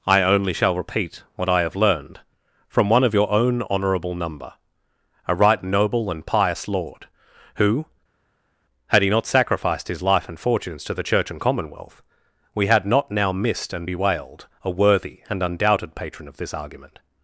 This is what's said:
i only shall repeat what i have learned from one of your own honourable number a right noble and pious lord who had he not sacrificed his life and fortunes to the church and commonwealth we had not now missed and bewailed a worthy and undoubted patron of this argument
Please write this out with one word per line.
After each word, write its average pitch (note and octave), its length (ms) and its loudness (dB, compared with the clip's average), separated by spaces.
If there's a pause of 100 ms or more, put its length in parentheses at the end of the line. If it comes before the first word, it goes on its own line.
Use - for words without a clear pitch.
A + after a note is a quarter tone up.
i G2 160 4
only G2 300 2
shall F#2+ 220 0
repeat F2+ 480 -6 (120)
what F#2 140 -2
i F2+ 120 4
have E2+ 140 -2
learned F#2 440 0 (480)
from G#2 220 2
one B2+ 140 6
of A2+ 100 2
your G2+ 160 4
own A#2+ 340 2
honourable F#2+ 520 0
number D#2+ 380 -8 (720)
a F2+ 80 2
right G#2 260 4
noble G2+ 480 0
and E2 160 -6
pious F#2+ 420 0
lord F2 400 -4 (480)
who A2 300 0 (1040)
had G#2 140 4
he G2 80 2
not A2 160 0
sacrificed F#2+ 600 0
his F2 140 -6
life F#2+ 260 2
and E2+ 100 -12
fortunes G#2 460 -4
to - 100 -6
the F2+ 80 -4
church G2 280 0
and D#2+ 100 -10
commonwealth F2+ 640 -4 (520)
we G2+ 120 0
had G#2 200 4
not A#2+ 240 2
now G2+ 220 0
missed G2+ 400 -4
and E2+ 160 -6
bewailed F2 600 -4 (160)
a F#2+ 60 -2
worthy F#2 500 2 (100)
and F#2+ 140 -2
undoubted F2+ 520 0
patron D#2 320 -10
of C#2+ 100 -20
this E2+ 160 -8
argument D2 460 -14 (240)